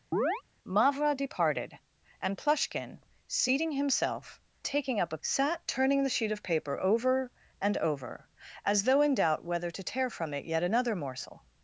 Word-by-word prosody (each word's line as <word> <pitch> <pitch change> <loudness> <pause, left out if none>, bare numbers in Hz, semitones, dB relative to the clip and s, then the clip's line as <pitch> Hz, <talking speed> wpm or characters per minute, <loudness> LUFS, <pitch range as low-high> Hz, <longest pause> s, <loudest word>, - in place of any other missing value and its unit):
Mavra 280 +9 +3
departed, 275 0 -1 0.4
and 195 +1 -1
Plushkin, 300 0 -1 0.3
seating 320 - +2
himself, 280 -1 -1 0.3
taking 265 -6 0
up 170 -3 -1
a - - -2
sat 290 - 0
turning 275 +1 +3
the 270 - +1
sheet 220 -3 0
of 210 -1 -4
paper 160 -5 -1
over 250 +6 +2 0.3
and 205 +1 +1
over, 140 -6 -3 0.3
as 205 0 +3
though 270 +4 +5
in 295 -1 +4
doubt 155 -11 +2
whether 175 0 -2
to 190 +3 -8
tear 255 +4 -1
from 165 -8 -5
it 140 -1 -5
yet 165 +1 0
another 230 +4 +2
morsel. 135 - -7
230 Hz, 155 wpm, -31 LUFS, 175-275 Hz, 0.4 s, though